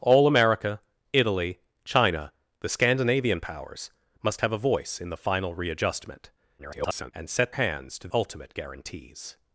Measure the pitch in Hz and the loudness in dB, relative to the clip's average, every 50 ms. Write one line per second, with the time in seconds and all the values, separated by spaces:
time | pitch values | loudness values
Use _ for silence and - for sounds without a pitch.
0 | - 127 127 139 143 147 147 123 117 113 110 - - 104 104 104 _ _ _ _ | 6 8 8 8 8 8 6 6 6 6 4 2 0 -4 -4 -6 _ _ _ _
1 | _ _ - 139 120 110 98 92 87 90 90 _ _ _ _ _ _ - - 139 | _ _ 2 2 2 4 2 0 -2 -2 -4 _ _ _ _ _ _ 2 4 4
2 | 117 98 85 78 73 76 _ _ _ _ _ _ - - - - 127 120 127 131 | 4 6 2 0 -6 -10 _ _ _ _ _ _ -8 -8 0 2 2 2 2 2
3 | 127 117 127 139 123 117 95 82 - - 80 73 69 - - - - - _ _ | 2 2 2 2 2 0 -2 -2 -4 -10 -10 -12 -12 -14 -14 -16 -16 -18 _ _
4 | _ _ _ _ - 107 - - - 110 110 104 113 139 117 71 - - - - | _ _ _ _ -4 -4 -2 0 -2 -2 -2 -2 0 0 0 0 -2 -8 -10 -10
5 | 90 87 82 - - 101 95 92 95 87 85 87 87 85 80 - 107 92 82 - | -8 -8 -10 -6 -2 -2 0 0 -2 -4 -6 -4 -4 -4 -2 0 -2 -2 -2 -4
6 | - - 67 - - - _ _ _ _ _ _ 71 - - - - - - - | -12 -12 -16 -18 -20 -20 _ _ _ _ _ _ -18 -16 -8 -6 -6 -4 -4 -6
7 | 71 62 _ - 82 80 - - 123 - - 139 127 95 78 69 67 67 - - | -10 -12 _ -12 -12 -6 -2 -2 -2 -2 0 -2 -2 -2 -2 -6 -10 -12 -16 -14
8 | - 92 - 120 101 - - 80 67 - _ - 76 69 69 67 - - - 78 | -10 -2 -2 -2 -2 -2 -8 -16 -16 -12 _ -12 -10 -10 -14 -14 -14 -14 -14 -14
9 | 62 60 62 - - - - _ _ _ | -16 -18 -20 -18 -18 -18 -20 _ _ _